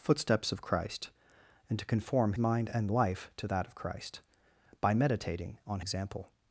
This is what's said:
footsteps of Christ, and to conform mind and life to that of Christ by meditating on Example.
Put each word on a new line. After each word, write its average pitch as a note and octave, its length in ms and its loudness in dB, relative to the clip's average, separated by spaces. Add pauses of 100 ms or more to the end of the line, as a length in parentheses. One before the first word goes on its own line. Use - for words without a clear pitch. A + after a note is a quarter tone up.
footsteps - 500 2
of - 120 -4
Christ, - 480 -2 (580)
and A2 80 0
to - 80 -6
conform A2 520 2
mind A#2 340 2
and G#2+ 160 0
life G2+ 480 0
to - 120 -8
that F#2+ 180 0
of - 80 -20
Christ - 460 -10 (600)
by G2+ 140 4
meditating G#2 720 0
on G2+ 140 -4
Example. F#2+ 520 -6 (200)